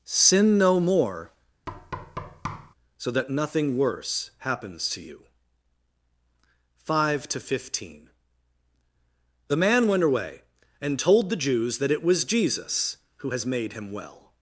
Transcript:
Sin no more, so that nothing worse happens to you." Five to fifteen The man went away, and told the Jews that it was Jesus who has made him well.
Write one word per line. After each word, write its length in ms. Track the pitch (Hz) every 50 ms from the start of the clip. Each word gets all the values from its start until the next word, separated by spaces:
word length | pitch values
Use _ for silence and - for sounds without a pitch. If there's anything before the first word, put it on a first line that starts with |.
| _
Sin 540 | - - - - - 185 196 208 214 208
no 220 | 202 190 185 185 180
more, 520 | 170 175 190 180 131 101 92 82 82 - _ _ _ _ _ _ _ - - - - - - - - - - - - - - - - - - - - - _ _ _ _ _ _
so 120 | - 131
that 200 | 120 131 127 -
nothing 460 | 135 143 151 147 - 160 151 143 123
worse 540 | 127 139 123 95 80 - - - - - - _ _
happens 500 | - 135 127 - - 98 87 82 - -
to 100 | - 95
you." 240 | 78 76 73 - - _ _ _ _ _ _ _ _ _ _ _ _ _ _ _ _ _ _ _ _ _ _ _ _ _ _ _ _ _ _
Five 500 | _ _ - 160 156 151 151 147 139 - -
to 120 | - 127
fifteen 680 | - - 135 127 - - - - 107 82 76 73 76 _ _ _ _ _ _ _ _ _ _ _ _ _ _ _ _ _ _ _ _ _ _ _ _ _ _ _ _ _
The 80 | 143
man 320 | 156 180 202 233 247 240 214
went 140 | 196 190
away, 400 | 170 151 131 113 95 78 65 - _ _ _ _ _ _ _ _
and 180 | 143 147 143 127
told 320 | - 170 196 233 220 180
the 120 | 220 175
Jews 360 | 135 139 127 113 113 120 117 -
that 120 | 135 139
it 140 | 151 147 160
was 200 | 170 185 165 175
Jesus 760 | - 214 233 208 135 - - 82 - - - - - - _ _ _ _
who 140 | _ - 135
has 180 | 123 123 113
made 260 | 123 131 123 113 107
him 200 | 104 117 104 98
well. 380 | 101 101 85 71 - - _ _ _ _